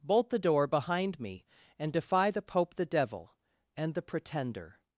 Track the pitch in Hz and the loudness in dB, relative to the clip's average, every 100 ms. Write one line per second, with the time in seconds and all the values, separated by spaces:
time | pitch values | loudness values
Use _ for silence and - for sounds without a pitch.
0 | 147 220 233 233 175 147 143 151 135 175 | 4 2 2 0 4 4 4 0 0 -2
1 | 196 151 107 92 _ _ _ - 156 156 | -2 -4 -8 -10 _ _ _ -8 -2 -2
2 | - 185 202 202 - 185 175 - 175 160 | 0 2 2 -2 -2 0 0 -2 0 0
3 | 123 101 82 _ _ _ _ - 160 160 | 0 -4 -12 _ _ _ _ -6 -4 -4
4 | - 160 - 156 127 101 85 - _ | -4 -8 -4 -4 -4 -6 -12 -20 _